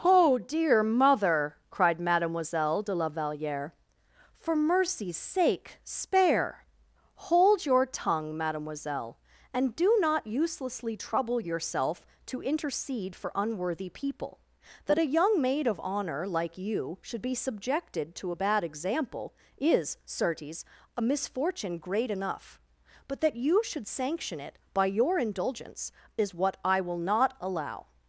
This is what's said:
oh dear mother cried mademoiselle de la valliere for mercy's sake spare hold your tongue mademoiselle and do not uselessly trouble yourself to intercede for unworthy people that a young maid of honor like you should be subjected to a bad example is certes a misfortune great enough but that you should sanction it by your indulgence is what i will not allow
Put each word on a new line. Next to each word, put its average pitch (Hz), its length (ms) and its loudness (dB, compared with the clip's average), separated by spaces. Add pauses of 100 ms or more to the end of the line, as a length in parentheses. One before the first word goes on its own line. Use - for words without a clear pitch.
oh 339 360 6
dear 294 420 4
mother 214 760 4 (120)
cried 170 300 2
mademoiselle 165 800 0
de 202 140 -4
la 165 120 0
valliere 151 680 -4 (580)
for - 220 -2
mercy's 302 640 0
sake - 680 0
spare 294 840 0 (640)
hold 359 380 4
your 254 180 4
tongue 156 500 -2
mademoiselle 151 840 -4 (340)
and 262 220 0
do 392 240 4
not 311 260 0
uselessly 240 720 -4
trouble 233 460 -2
yourself 165 680 -4 (200)
to 247 140 -6
intercede 254 760 -4
for - 180 -8
unworthy 185 540 -2
people - 500 -8 (460)
that 294 140 2
a 311 120 2
young 349 300 4
maid 269 260 0
of 202 160 0
honor 185 460 -2
like 170 280 -2
you 185 440 -4
should 220 200 -8
be 254 140 -2
subjected 214 800 -4
to 180 160 -6
a 175 80 -4
bad 202 280 0
example 160 680 -4 (220)
is 269 480 2
certes 165 640 -4 (320)
a 226 40 -2
misfortune 254 760 -2
great 208 320 -2
enough 190 500 -6 (480)
but 277 140 -4
that 262 140 2
you 320 280 2
should 247 240 -8
sanction 262 540 -6
it 143 180 -14 (140)
by 190 140 2
your 247 300 2
indulgence 226 760 -4 (240)
is 196 180 0
what 185 300 0
i 190 160 4
will 175 180 -4
not 220 400 2
allow 160 480 -4 (220)